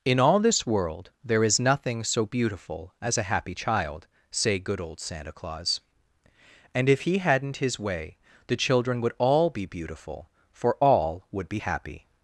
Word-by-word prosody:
"In 130 -1 +3
all 145 +10 +7
this 230 -1 +4
world 95 -6 -3
there 110 -4 +2
is 110 0 +5
nothing 125 -3 +1
so 110 +1 +1
beautiful 110 - -5
as - - 0
a - - 0
happy - - -3
child," - - -3 0.2
say 100 - +2
good 95 +1 -5
old 80 -2 -11
Santa - - -9
Claus; 80 +2 -3 0.9
and 125 +2 +2
if 140 0 +5
he 180 +3 +1
hadn't 140 -5 +1
his 130 -2 -1
way 95 -7 -6 0.3
the 125 - 0
children 125 0 +2
would 115 0 -1
all 145 +7 +4
be 100 - -7
beautiful, 80 -2 -12 0.2
for 120 - -1
all 95 - +3
would 95 -4 -6
be 105 - -5
happy. 105 - -6
115 Hz, 170 wpm, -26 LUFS, 95-130 Hz, 0.9 s, all